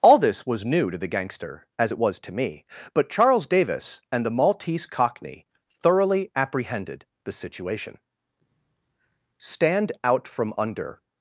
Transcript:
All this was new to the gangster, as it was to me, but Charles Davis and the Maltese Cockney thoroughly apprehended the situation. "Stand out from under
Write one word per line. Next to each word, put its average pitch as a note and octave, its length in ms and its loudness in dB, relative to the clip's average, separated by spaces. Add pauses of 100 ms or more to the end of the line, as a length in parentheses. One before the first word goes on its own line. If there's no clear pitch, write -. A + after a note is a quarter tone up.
All C4 140 10
this C3 300 0
was A2 180 -4
new C3+ 240 0
to F2 80 -6
the F2+ 80 -6
gangster, F2+ 600 -8 (100)
as A2+ 160 0
it G#2+ 80 -4
was G#2+ 220 0
to - 100 -14
me, F2+ 340 -6 (280)
but D3 160 0
Charles A#3 380 2
Davis A#2 540 -2 (120)
and A#2+ 120 -2
the A2+ 60 -2
Maltese E3 560 0
Cockney D2+ 580 -4 (240)
thoroughly F#3+ 680 2
apprehended A#2 680 -4 (200)
the G2 80 -8
situation. - 680 -8 (1500)
"Stand F#3 420 0 (140)
out B2+ 240 2
from A2 260 -4
under G#2 460 -6 (200)